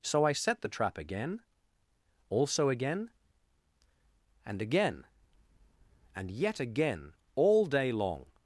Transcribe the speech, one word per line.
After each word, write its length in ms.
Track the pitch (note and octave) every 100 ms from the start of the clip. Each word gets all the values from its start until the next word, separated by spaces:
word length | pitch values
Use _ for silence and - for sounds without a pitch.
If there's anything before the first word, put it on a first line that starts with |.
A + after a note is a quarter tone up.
So 220 | - D3+
I 80 | D3+
set 300 | C#3+ - A#3
the 80 | -
trap 280 | - G#2+ -
again. 440 | D#2 F#2+ C3+ A3 _ _ _ _ _ _ _ _ _
Also 400 | G#2+ C#3 - C#3+
again, 400 | B2+ C3 F3+ A#3 _ _ _ _ _ _ _ _ _ _ _ _ _
and 160 | - G2
again, 440 | G#2+ E3 F#3 C#2+ - _ _ _ _ _ - _ - _ _
and 160 | G2 F#2+
yet 280 | G#2 G3+ G#3+
again 540 | B2 A2 D#3 F2 D2 - _
all 300 | - F3+ A3
day 260 | F#3 C#3 C3
long. 400 | A2+ G2 D2 C2 _